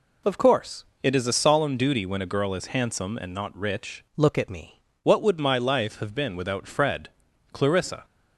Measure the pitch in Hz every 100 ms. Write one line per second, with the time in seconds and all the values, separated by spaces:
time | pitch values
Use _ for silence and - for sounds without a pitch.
0 | _ _ 208 - 262 233 - - _ _
1 | 135 131 120 117 156 151 151 127 135 131
2 | 92 95 92 101 101 92 - 135 120 -
3 | 92 117 90 92 101 - 101 98 - -
4 | _ - 147 - 113 90 76 _ _ _
5 | - 202 214 170 139 127 123 135 104 -
6 | 107 110 139 90 92 98 - - 139 78
7 | 78 _ _ _ _ - 139 175 - -
8 | - _ _